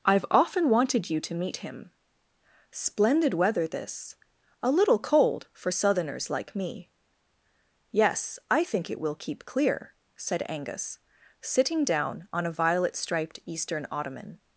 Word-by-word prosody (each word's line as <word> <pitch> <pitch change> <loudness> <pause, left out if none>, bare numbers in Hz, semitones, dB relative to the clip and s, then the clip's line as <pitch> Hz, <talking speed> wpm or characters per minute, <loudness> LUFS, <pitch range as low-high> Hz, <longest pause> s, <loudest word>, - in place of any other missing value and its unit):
"I've 195 -1 +5
often 340 -2 +5
wanted 240 -3 +3
you 155 - 0
to 170 - -6
meet 180 +2 -3
him. - - -12 0.8
Splendid 275 +8 +2
weather, 175 -1 +2
this; - - -8 0.5
a 250 - +3
little 370 - +5
cold 295 +7 +3
for 180 - -4
Southerners 185 -5 +1
like - - -5
me." 190 -1 -6 1.0
"Yes, - - +2
I 320 - +5
think 210 - -2
it - - -6
will 150 -1 -3
keep - - -9
clear," 270 +3 -1 0.2
said - - -3
Angus, - - -6 0.4
sitting 295 +4 +2
down 165 - -1
on 175 0 -1
a 170 - -3
violet 165 +2 +2
striped 160 -2 -3
Eastern 160 -2 -4
ottoman. 160 +8 -8
185 Hz, 140 wpm, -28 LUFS, 165-255 Hz, 1.0 s, I've